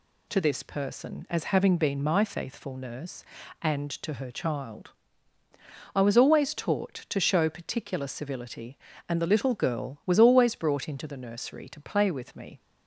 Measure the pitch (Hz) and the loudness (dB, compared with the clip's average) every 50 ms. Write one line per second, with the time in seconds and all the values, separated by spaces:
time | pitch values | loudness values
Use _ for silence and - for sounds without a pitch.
0 | _ _ _ _ _ _ - 190 156 151 135 - - - - 147 139 135 - - | _ _ _ _ _ _ -2 0 2 2 0 -2 -8 -8 -8 -6 -6 -6 -8 -10
1 | - - 131 143 156 _ 170 165 - - - 185 180 196 180 160 160 139 143 139 | -10 -10 -10 -10 -8 _ -4 -4 -2 2 2 4 6 4 4 4 2 0 0 0
2 | 143 151 160 190 214 - - 135 135 131 - - - 139 131 131 131 123 117 127 | 0 2 2 2 0 0 -2 -6 -6 -8 -10 -12 -10 -10 -8 -8 -8 -8 -8 -10
3 | 156 180 - - - - - - - - - _ - 156 151 139 143 143 - - | -10 -12 -12 -16 -20 -20 -20 -18 -18 -18 -16 _ -2 -2 0 0 -4 -6 -8 -8
4 | - - 143 110 135 123 - - - 165 151 143 135 117 110 - - - _ _ | -6 -8 -6 -6 -8 -8 -8 -4 -2 -2 -2 -2 -6 -8 -10 -14 -16 -18 _ _
5 | _ _ _ _ _ _ _ _ _ _ - _ - - - - - - _ 196 | _ _ _ _ _ _ _ _ _ _ -20 _ -20 -20 -20 -20 -20 -4 _ 2
6 | 196 202 190 233 254 285 311 302 285 - - - - - 151 120 - - _ - | 4 6 8 8 8 8 6 4 4 0 -4 -6 -2 -2 -2 -2 -2 -10 _ -14
7 | - _ - 196 - - - 175 160 160 - - 165 - - 240 - - - 147 | -10 _ -2 -2 0 2 2 2 2 2 -2 -6 -12 -6 -6 -6 -4 -4 -4 -4
8 | 139 135 - - 151 127 135 123 120 120 - - 117 120 139 _ - - - - | -4 -6 -6 -8 -6 -6 -6 -8 -8 -10 -10 -10 -12 -12 -12 _ -20 -20 -20 -20
9 | _ - 170 170 170 170 202 208 - 262 233 - - 127 120 117 117 120 143 _ | _ -2 0 0 4 4 2 4 4 0 0 2 0 0 0 -2 -6 -6 -8 _
10 | _ - 180 190 226 240 254 254 240 233 - _ - 156 143 139 - - 143 135 | _ 2 6 8 8 8 8 6 4 4 0 _ 0 0 0 0 -2 -6 -8 -8
11 | - 139 143 131 123 117 117 - - - - - - - - 151 - - - 208 | -8 -8 -8 -10 -8 -10 -10 -10 -10 -12 -10 -12 -12 -12 -14 -16 -16 -2 0 2
12 | 208 196 156 135 123 - - - 107 82 - - _ _ _ _ _ | 2 2 0 -4 -8 -10 -12 -14 -14 -14 -14 -18 _ _ _ _ _